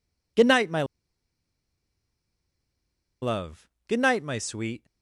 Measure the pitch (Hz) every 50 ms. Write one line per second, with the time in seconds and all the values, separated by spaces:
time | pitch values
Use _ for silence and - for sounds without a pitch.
0 | _ _ _ _ _ _ _ 214 233 247 262 247 220 160 165 156 143 - _ _
1 | _ _ _ _ _ _ _ _ _ _ _ _ _ _ _ _ _ _ _ _
2 | _ _ _ _ _ _ _ _ _ _ _ _ _ _ _ _ _ _ _ _
3 | _ _ _ _ 127 123 113 101 90 80 78 - _ _ _ _ _ - 220 233
4 | 254 262 247 214 139 147 127 110 - - - 107 113 113 120 - _ _ _ _